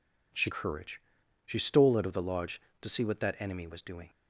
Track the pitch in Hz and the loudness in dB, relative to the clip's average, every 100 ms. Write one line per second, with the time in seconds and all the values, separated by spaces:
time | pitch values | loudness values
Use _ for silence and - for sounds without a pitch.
0 | _ _ _ - - - 98 76 - - | _ _ _ -4 -4 -2 -6 -6 -10 -16
1 | _ _ _ _ - 110 - 147 139 113 | _ _ _ _ -8 -4 4 8 8 6
2 | 95 92 90 90 87 - _ _ 107 - | 0 -2 -2 -2 -4 -10 _ _ -4 -2
3 | 110 104 101 - 101 90 82 82 - 87 | 0 -2 -4 -4 -6 -6 -8 -12 -12 -12
4 | 82 _ | -14 _